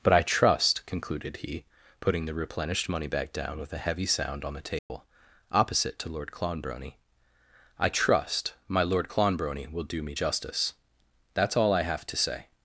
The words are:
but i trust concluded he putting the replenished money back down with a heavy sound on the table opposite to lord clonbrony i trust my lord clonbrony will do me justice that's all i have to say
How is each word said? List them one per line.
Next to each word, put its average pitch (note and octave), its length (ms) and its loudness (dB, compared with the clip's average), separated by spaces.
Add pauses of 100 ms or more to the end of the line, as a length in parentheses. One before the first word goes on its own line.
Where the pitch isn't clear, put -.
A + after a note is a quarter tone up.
but F#2 100 8
i F2 100 8
trust - 600 4
concluded D2+ 520 -6
he - 280 -8 (340)
putting E2+ 260 0
the D#2 80 -4
replenished D#2 560 -2
money E2 180 -2
back C#2+ 260 -2
down D2 260 -4
with D2 140 -8
a E2 40 -6
heavy E2+ 280 -2
sound C#2+ 380 -2
on D2 100 -6
the D2 80 -10
table - 440 -8 (460)
opposite - 480 2
to - 100 -6
lord D#2 220 -6
clonbrony C2+ 640 -6 (800)
i F#2+ 120 2
trust - 640 2 (140)
my F#2 160 4
lord F2 260 2
clonbrony D#2 640 0
will E2 120 -4
do D#2 200 -4
me D2 120 -6
justice - 640 -2 (600)
that's F#2+ 220 0
all A2 160 4
i F2+ 100 4
have D#2+ 240 -4
to - 100 -8
say B1 300 -4 (180)